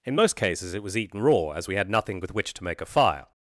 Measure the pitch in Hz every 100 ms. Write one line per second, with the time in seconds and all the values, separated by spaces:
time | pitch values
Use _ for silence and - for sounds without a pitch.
0 | - - 220 - 214 85 90 95 101 104
1 | 104 101 131 120 78 76 90 95 95 110
2 | - 95 90 104 - - 90 82 92 147
3 | 117 71 65 _ _